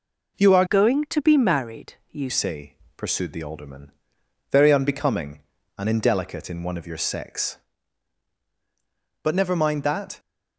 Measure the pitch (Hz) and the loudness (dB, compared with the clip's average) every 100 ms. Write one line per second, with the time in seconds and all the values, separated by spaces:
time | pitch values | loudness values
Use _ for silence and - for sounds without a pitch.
0 | _ _ _ _ 202 185 185 196 214 277 | _ _ _ _ 6 6 4 4 4 2
1 | 302 302 311 302 220 147 120 113 - _ | 0 0 4 4 4 0 -2 -12 -16 _
2 | _ 151 131 - 95 76 71 _ - - | _ -6 -4 -2 -4 -6 -12 _ -20 -10
3 | 107 - 87 82 76 76 71 69 73 _ | -6 -4 -4 -6 -8 -10 -12 -16 -18 _
4 | _ _ _ _ _ 139 147 139 135 135 | _ _ _ _ _ 4 6 4 2 -2
5 | 139 101 73 73 _ _ _ - 101 113 | -2 -2 -4 -12 _ _ _ -6 -2 2
6 | 117 101 87 80 - 85 87 87 82 82 | 2 0 -2 -8 -8 -8 -6 -6 -8 -8
7 | - 87 - - - - _ _ _ _ | -6 -6 -10 -8 -8 -10 _ _ _ _
8 | _ _ _ _ _ _ _ _ _ _ | _ _ _ _ _ _ _ _ _ _
9 | _ _ 156 175 180 175 156 151 143 170 | _ _ -2 0 0 0 0 0 -2 -4
10 | 202 - _ _ _ | -8 -16 _ _ _